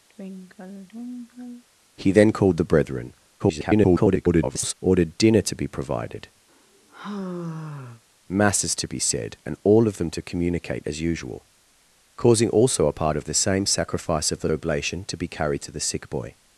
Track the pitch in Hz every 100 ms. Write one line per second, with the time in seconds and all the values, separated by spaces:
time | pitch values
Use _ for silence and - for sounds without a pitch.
0 | _ - 190 190 185 - 185 196 190 220
1 | 240 247 233 247 247 240 _ _ _ -
2 | 98 95 104 - 98 85 82 78 67 64
3 | 62 - _ _ 101 76 - 107 95 87
4 | 107 92 - 85 65 - - - 90 90
5 | 85 - 107 110 - 87 69 - 67 60
6 | 57 - - _ _ _ _ _ _ -
7 | 202 208 185 175 170 160 156 147 127 117
8 | _ _ _ 95 104 - 82 - - 64
9 | - 65 53 - - 73 98 110 113 95
10 | 85 85 - 90 87 85 - 60 - 76
11 | 82 82 64 50 _ _ _ _ _ _
12 | _ - 120 110 113 107 127 - 76 -
13 | 78 73 78 73 101 95 98 - 82 87
14 | - 80 - 82 85 78 82 73 - 85
15 | 98 82 87 - 76 71 - 73 - -
16 | - 71 58 _ _